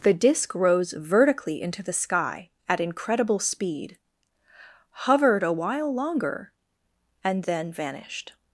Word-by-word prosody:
The 200 - +6
disk 250 - +3
rose 180 -1 +3
vertically 185 - +2
into 175 +3 -6
the 180 - -7
sky 175 0 -1 0.2
at 180 -1 +2
incredible 220 +6 -1
speed, 195 -5 -3 1.1
hovered 260 -7 +5
a 170 - +1
while 265 - -2
longer, 285 +4 -4 0.7
and 190 -1 -1
then 170 -1 -3
vanished. 155 -4 -9
185 Hz, 120 wpm, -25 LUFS, 170-245 Hz, 1.1 s, The